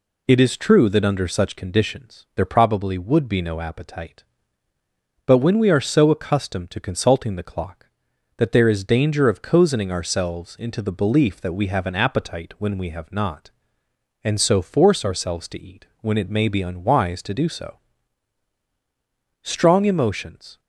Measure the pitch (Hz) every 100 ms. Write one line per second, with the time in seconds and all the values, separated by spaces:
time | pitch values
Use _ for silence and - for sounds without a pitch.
0 | _ _ - 127 127 - - 214 110 104
1 | 101 98 90 - 98 - 92 90 107 -
2 | - - _ - 120 - 113 104 98 92
3 | 92 160 127 98 85 80 82 - - -
4 | 82 _ _ _ _ _ _ _ _ _
5 | _ _ - 127 147 214 214 147 - -
6 | 151 151 - 143 - 95 87 - - 90
7 | - 135 113 92 - - 85 - _ _
8 | _ _ _ _ 117 123 117 104 98 120
9 | 147 151 135 98 - 170 175 123 95 90
10 | 82 98 90 87 - - 117 110 101 90
11 | 101 143 131 - 90 90 98 98 92 92
12 | 127 - - 85 85 - 104 98 90 82
13 | 80 101 101 76 _ _ _ _ _ _
14 | _ _ 110 107 - 101 - 143 190 196
15 | 104 90 92 87 - 90 92 95 _ _
16 | 110 107 95 104 110 98 90 90 95 139
17 | 90 87 - 101 165 - - _ _ _
18 | _ _ _ _ _ _ _ _ _ _
19 | _ _ _ _ - - 170 190 208 180
20 | 117 - 87 87 - -